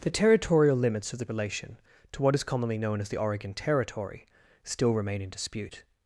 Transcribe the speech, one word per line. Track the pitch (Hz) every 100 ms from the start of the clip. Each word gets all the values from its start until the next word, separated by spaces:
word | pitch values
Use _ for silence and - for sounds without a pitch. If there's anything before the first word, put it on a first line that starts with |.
The | 165
territorial | - 214 220 - 160 151
limits | 127 123 107 -
of | 120
the | 120
relation | 110 104 - - - _ _ _
to | -
what | 135
is | 139
commonly | - 131 117 110
known | 110 107
as | 101
the | -
Oregon | 107 104 101
Territory | - 156 147 110 - 98 - _ _ _ _
still | - - 120
remain | 110 101 101
in | 95
dispute. | - - 113 104 - _ _